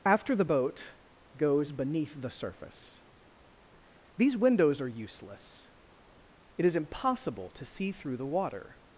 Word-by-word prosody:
After 210 +7 +5
the 195 -4 +3
boat 150 -7 0 0.5
goes 145 0 +2
beneath 145 +1 -3
the 130 -2 -6
surface, - - -11 1.2
these 250 +2 +4
windows 210 - +5
are 130 - -3
useless; 115 -2 -13 0.9
it 170 - 0
is 175 -1 +5
impossible 160 - -2
to - - -14
see 195 0 -4
through 145 -9 -7
the 135 +2 -6
water. 195 - -4
155 Hz, 125 wpm, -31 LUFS, 135-205 Hz, 1.2 s, After